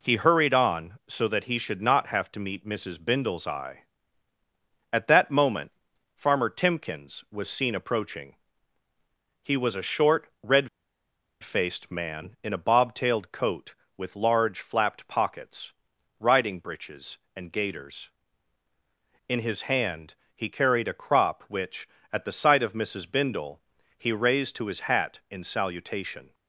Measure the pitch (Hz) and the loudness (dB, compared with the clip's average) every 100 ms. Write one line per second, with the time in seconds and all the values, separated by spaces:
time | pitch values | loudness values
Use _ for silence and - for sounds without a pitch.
0 | - 113 165 170 147 127 120 82 85 98 | 0 4 4 4 4 4 4 0 -8 -18
1 | _ - 113 104 - 117 - 98 113 135 | _ -2 0 0 -2 -6 -4 -2 2 2
2 | - 104 92 107 98 95 107 104 95 80 | 2 -4 -2 -8 -8 -8 -8 -8 -8 -6
3 | 82 131 117 87 - 71 67 69 _ _ | -2 0 0 -4 -6 -6 -8 -14 _ _
4 | _ _ _ _ _ _ _ _ _ 117 | _ _ _ _ _ _ _ _ _ -4
5 | - 160 - 139 139 92 71 _ _ _ | 6 6 6 2 2 0 -8 _ _ _
6 | _ _ 143 143 113 - 180 170 - 76 | _ _ 2 2 2 2 0 0 -6 -10
7 | 73 - _ 104 95 - 127 101 - 117 | -12 -18 _ -8 -8 -4 -2 -2 -2 -4
8 | 101 - 69 _ _ _ _ _ _ _ | -2 -12 -14 _ _ _ _ _ _ _
9 | _ _ _ _ - 139 123 98 - - | _ _ _ _ -2 0 0 -2 -4 4
10 | 151 160 - _ 110 139 135 _ _ _ | 4 4 -2 _ 4 4 4 _ _ _
11 | _ _ _ _ - 104 90 - - 87 | _ _ _ _ -4 0 0 -4 -10 -8
12 | 82 78 78 _ 110 92 95 120 123 - | -6 -8 -12 _ -6 -4 4 4 4 -2
13 | 123 113 95 - 117 85 - - _ - | 0 0 -4 -4 -2 -2 -10 -20 _ -10
14 | 92 101 110 117 113 92 - 113 107 - | -10 0 2 4 2 -2 -2 0 0 -2
15 | - - 107 - 62 - - _ _ _ | -4 -2 0 -4 -16 -16 -18 _ _ _
16 | _ _ 113 131 110 92 87 85 - 71 | _ _ 4 4 2 -6 -10 -12 -14 -14
17 | 65 - _ - 87 104 101 82 71 - | -16 -16 _ -14 -6 -4 -4 -6 -14 -16
18 | - _ _ _ _ _ _ _ _ _ | -18 _ _ _ _ _ _ _ _ _
19 | _ _ - 123 113 101 - 135 104 80 | _ _ -4 -2 -2 -4 -2 -2 0 -4
20 | 78 _ _ _ 113 - 135 120 107 90 | -14 _ _ _ -10 0 2 2 0 -8
21 | - 139 90 - - 98 92 - - _ | 2 4 4 0 -6 -6 -6 -10 -16 _
22 | _ 107 - - 156 143 113 110 104 98 | _ -6 -4 2 4 4 2 -4 -6 -6
23 | 85 135 139 92 73 73 _ _ _ _ | -4 -2 -2 -2 -8 -14 _ _ _ _
24 | 117 107 120 139 131 - 107 90 - 120 | -4 2 2 2 -2 -6 -6 -6 0 0
25 | 82 - _ 98 87 113 98 87 - 104 | 0 -8 _ -12 -6 -2 -2 -4 -6 -8
26 | 92 - 67 _ | -8 -12 -18 _